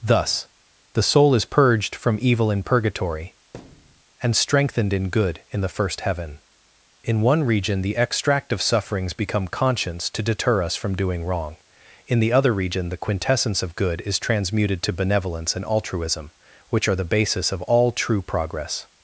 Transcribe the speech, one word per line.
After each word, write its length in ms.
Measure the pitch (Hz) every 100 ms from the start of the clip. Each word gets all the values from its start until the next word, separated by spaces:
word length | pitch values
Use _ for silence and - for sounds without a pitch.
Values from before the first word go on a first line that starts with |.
Thus, 440 | 110 110 82 - - _ _ _ _
the 100 | -
soul 320 | - 143 147
is 100 | 123
purged 480 | - - 135 113 -
from 240 | - 123 107
evil 300 | 127 117 110
in 140 | 101
purgatory, 720 | - 123 107 - 92 78 87 _ _ - - - _ _ _ _
and 120 | 120
strengthened 560 | 113 - 143 139 - 104
in 180 | 95 95
good 320 | 110 95 82 _
in 100 | 104
the 80 | 95
first 320 | - 98 -
heaven. 380 | 104 90 82 73 _ _ _ _ _ _
In 180 | - 110
one 220 | 113 160
region 400 | 131 110 98 98
the 120 | 95
extract 560 | 104 120 - - 139 -
of 100 | 101
sufferings 520 | - 113 - 98 92
become 340 | - 101 104 92
conscience 640 | - 131 123 - 85 -
to 140 | -
deter 400 | 107 107 - 107
us 120 | 85
from 200 | - 104
doing 280 | 95 95 87
wrong, 340 | 82 87 76 80 _ _ - - -
in 140 | 120
the 100 | 110
other 220 | 123 135
region 340 | 101 92 92 87
the 100 | 85
quintessence 680 | - 98 - 131 117 98
of 120 | 90
good 260 | - 95 85
is 120 | 101 -
transmuted 640 | - 110 92 107 104 92
to 100 | -
benevolence 640 | 90 95 101 92 82 82 95
and 80 |
altruism 680 | 98 110 - 90 82 - 76 _ _ - _
which 180 | 113 -
are 80 |
the 100 | 92
basis 460 | 87 107 107 98 -
of 100 | 90
all 280 | 87 120 123
true 320 | - - 104
progress. 640 | - 90 80 80 73 - - _